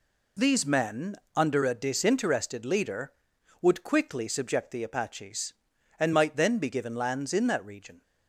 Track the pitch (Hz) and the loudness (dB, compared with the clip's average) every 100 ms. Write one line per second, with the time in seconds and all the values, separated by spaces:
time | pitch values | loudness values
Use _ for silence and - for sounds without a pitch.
0 | _ _ _ - 269 262 143 139 110 110 | _ _ _ 0 2 2 2 2 0 -4
1 | 185 202 _ - 156 143 131 120 135 127 | -8 -10 _ 0 2 2 0 -2 -4 0
2 | 190 262 185 127 - 120 117 202 180 101 | 2 2 0 -2 -2 -8 -2 -2 -2 -6
3 | 139 _ _ _ _ _ 180 175 - 302 | -8 _ _ _ _ _ 4 4 2 0
4 | 302 131 110 - 123 131 - 120 110 131 | 0 -6 -4 -4 0 -2 -2 -8 -4 -4
5 | 110 - 98 - - _ _ _ _ _ | -4 -8 -12 -8 -8 _ _ _ _ _
6 | 160 156 156 147 180 240 135 123 117 117 | 2 4 4 4 2 2 0 -2 -4 -4
7 | 123 131 139 185 247 160 98 101 - 87 | -2 -2 -2 0 0 -2 -4 -16 -18 -20
8 | _ _ | _ _